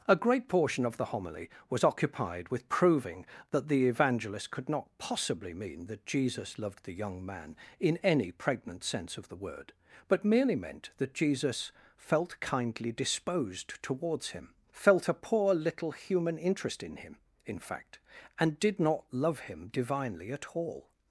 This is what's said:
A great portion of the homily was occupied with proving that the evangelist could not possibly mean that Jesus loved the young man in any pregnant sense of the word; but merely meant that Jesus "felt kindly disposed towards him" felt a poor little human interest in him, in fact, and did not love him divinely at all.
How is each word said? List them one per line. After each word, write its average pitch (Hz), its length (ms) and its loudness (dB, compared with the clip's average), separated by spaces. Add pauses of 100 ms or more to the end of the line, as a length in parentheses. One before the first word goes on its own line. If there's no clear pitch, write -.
A 196 80 10
great 240 320 2
portion 151 360 2
of 117 140 -2
the - 80 -2
homily 85 420 -6 (220)
was 123 140 2
occupied 101 680 2
with - 200 -4
proving 120 540 4 (280)
that 151 160 0
the 135 200 6
evangelist 117 640 2
could - 180 -6
not 147 300 -4
possibly 98 560 -4
mean 85 320 -8
that 101 220 -12
Jesus 127 500 -2
loved 104 280 -8
the 95 80 -10
young 92 300 -6
man 87 320 -10 (240)
in 165 180 2
any 139 340 4
pregnant - 520 -4
sense 85 320 -6
of - 120 -12
the - 80 -12
word; 82 380 -10 (340)
but 190 180 2
merely 226 300 4
meant - 420 -8
that 135 160 -4
Jesus 143 580 0 (260)
"felt - 420 -2
kindly 117 520 -2
disposed 120 920 -4
towards 147 460 -4
him" - 260 -14 (160)
felt - 360 6
a 170 60 2
poor 202 400 2
little 160 380 0
human 165 480 -2
interest 180 420 0
in 80 140 -10
him, 78 220 -16 (280)
in 110 140 -6
fact, - 400 -10 (400)
and 160 180 2
did 208 220 2
not 156 340 2
love 143 280 0
him 87 260 -12
divinely 120 640 -2
at - 240 -10
all. 160 400 -6 (160)